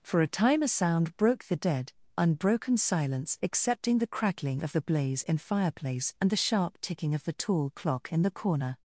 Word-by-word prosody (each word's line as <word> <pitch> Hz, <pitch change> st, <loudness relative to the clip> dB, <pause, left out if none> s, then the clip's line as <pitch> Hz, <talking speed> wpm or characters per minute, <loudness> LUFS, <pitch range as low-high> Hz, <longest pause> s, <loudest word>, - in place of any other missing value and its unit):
For 175 Hz, -, +2 dB
a 160 Hz, -, +3 dB
time 250 Hz, -, +3 dB
a 295 Hz, -, +2 dB
sound 170 Hz, -6 st, +1 dB
broke 230 Hz, +5 st, +2 dB
the 180 Hz, -, -1 dB
dead, 145 Hz, -8 st, -2 dB, 0.2 s
unbroken 195 Hz, -, +2 dB
silence 150 Hz, -, 0 dB
excepting 240 Hz, +5 st, +1 dB
the 235 Hz, -, 0 dB
crackling 155 Hz, -, -2 dB
of 155 Hz, -2 st, -5 dB
the 160 Hz, -, 0 dB
blaze 135 Hz, -4 st, -1 dB
in 160 Hz, -, 0 dB
fireplace 155 Hz, -8 st, -2 dB
and 195 Hz, 0 st, +3 dB
the 215 Hz, -, +1 dB
sharp 185 Hz, -5 st, +1 dB
ticking 160 Hz, -4 st, -3 dB
of 150 Hz, -, -4 dB
the 165 Hz, -, -3 dB
tall 155 Hz, -5 st, -1 dB
clock 130 Hz, -1 st, -4 dB
in 165 Hz, +1 st, +2 dB
the 200 Hz, -, +2 dB
corner. 140 Hz, -11 st, -2 dB
170 Hz, 195 wpm, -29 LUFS, 145-205 Hz, 0.2 s, a